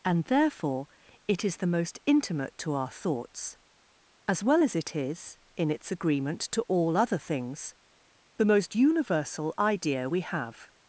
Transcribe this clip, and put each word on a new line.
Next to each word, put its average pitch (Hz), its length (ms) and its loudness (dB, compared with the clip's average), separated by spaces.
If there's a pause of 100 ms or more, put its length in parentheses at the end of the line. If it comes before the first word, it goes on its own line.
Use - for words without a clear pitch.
And 175 220 2
therefore 170 600 0 (400)
it 202 180 0
is 190 120 -2
the 175 160 0
most 170 320 -2
intimate 190 520 0
to 156 160 -4
our 131 160 -2
thoughts, - 680 -6 (680)
as 196 160 -2
well 302 200 4
as 262 140 2
it - 200 -4
is, 143 420 -6 (180)
in 160 140 0
its - 220 -4
agreement 151 480 0 (120)
to 220 120 0
all 170 320 2
other 208 220 2
things, 131 560 -6 (640)
the 220 80 2
most 208 300 4
universal 202 840 2
idea 156 500 0
we 175 140 0
have. - 540 -8 (140)